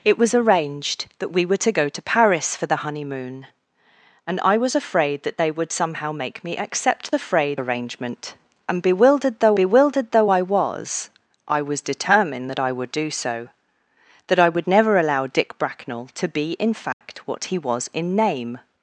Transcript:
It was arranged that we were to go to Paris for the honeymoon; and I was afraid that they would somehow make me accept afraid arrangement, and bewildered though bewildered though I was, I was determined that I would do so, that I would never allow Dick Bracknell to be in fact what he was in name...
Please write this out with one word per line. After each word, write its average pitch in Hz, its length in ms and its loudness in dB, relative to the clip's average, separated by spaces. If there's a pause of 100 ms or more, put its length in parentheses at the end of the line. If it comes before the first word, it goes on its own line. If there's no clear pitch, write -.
It 208 140 4
was 233 160 2
arranged 175 720 0 (120)
that - 120 -6
we 175 140 0
were 190 160 0
to 226 100 2
go 156 160 0
to 151 140 -8
Paris 208 540 2
for - 100 -4
the 151 120 0
honeymoon; 139 680 -8 (800)
and 180 160 -4
I 196 160 4
was 240 160 0
afraid 147 480 0
that - 160 -6
they 160 140 2
would 160 200 -4
somehow 156 400 -4
make 143 320 -8
me 170 140 -8
accept - 560 -4
afraid 147 480 0
arrangement, 120 720 -6 (340)
and 180 140 -2
bewildered 240 560 4
though 214 220 4
bewildered 240 560 4
though 214 220 4
I 190 100 4
was, 180 680 -2 (360)
I 147 140 0
was 143 220 -4
determined 139 680 0
that 135 80 -4
I 131 120 0
would 127 220 -6
do 156 180 -4
so, 120 400 -6 (800)
that 180 120 4
I 170 120 6
would 170 160 -2
never 208 320 4
allow 143 260 2
Dick - 320 -2
Bracknell 131 560 -6
to - 160 -4
be 156 300 -4
in 220 160 0
fact - 520 -10
what - 180 -8
he 185 120 -4
was 123 380 -4
in 175 200 -2
name... 131 440 -2 (240)